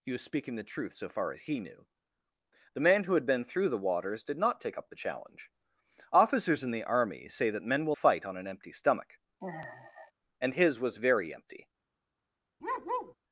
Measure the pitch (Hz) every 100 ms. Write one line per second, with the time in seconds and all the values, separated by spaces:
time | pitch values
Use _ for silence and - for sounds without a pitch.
0 | - 123 - 147 131 113 101 - 104 -
1 | 95 - 87 67 - 139 90 - - _
2 | _ _ _ _ _ _ _ 127 160 202
3 | 185 175 127 127 120 180 196 110 95 87
4 | 92 110 - 147 220 - 117 - - -
5 | - 64 - - - _ _ _ _ -
6 | - 170 220 254 175 151 127 113 - 120
7 | 110 65 64 - 117 104 101 139 156 147
8 | 147 90 98 92 95 95 85 - 147 87
9 | - - _ _ 190 160 - - - -
10 | - _ _ _ 127 139 175 120 123 101
11 | 123 117 80 60 _ - _ _ _ _
12 | _ _ _ _ _ _ 349 508 339 494
13 | 494 - _